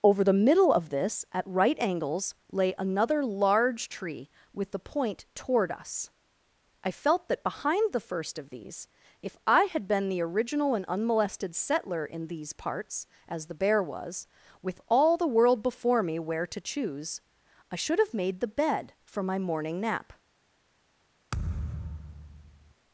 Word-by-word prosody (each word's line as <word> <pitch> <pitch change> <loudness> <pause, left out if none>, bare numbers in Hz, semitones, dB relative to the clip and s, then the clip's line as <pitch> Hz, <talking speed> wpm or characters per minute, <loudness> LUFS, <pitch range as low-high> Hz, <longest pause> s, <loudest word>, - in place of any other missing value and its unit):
Over 200 -1 +7
the 195 0 +6
middle 290 - +7
of 165 -3 +1
this, 185 +10 0
at 185 0 -2
right 190 +9 +3
angles, 180 -4 -1 0.2
lay 185 -1 +2
another 210 +10 +1
large 220 +2 +3
tree, 155 -6 -9 0.2
with 200 0 -5
the 195 - -5
point 230 +1 -4
toward 225 -9 +1
us. - - -4 0.7
I - - -2
felt 345 +4 +1
that - - -2
behind 390 +8 +1
the 245 - 0
first 165 -4 -5
of 140 -1 -13
these, - - -10 0.3
if - - -9
I - - +7
had 315 - -4
been 195 -2 +1
the 185 -2 -1
original 240 - 0
and 195 -5 -1
unmolested 205 -1 0
settler 180 - +1
in 165 +1 -8
these 155 -3 -6
parts, - - -5 0.2
as 160 -2 -6
the 170 - -10
bear 205 +3 +3
was, 175 0 -6 0.4
with 185 -1 -6
all 305 +8 +6
the 345 -2 +1
world 240 -1 +5
before 245 -2 +2
me 165 -3 -2
where 165 +1 -3
to 205 +2 -9
choose, 165 - -4 0.5
I - - -7
should 330 +6 0
have 435 - +3
made 190 -2 -2
the 240 - -1
bed 290 +6 -1
for 205 - -6
my 190 0 -1
morning 165 -1 -3
nap. 220 -2 -3
200 Hz, 155 wpm, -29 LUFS, 175-245 Hz, 0.7 s, Over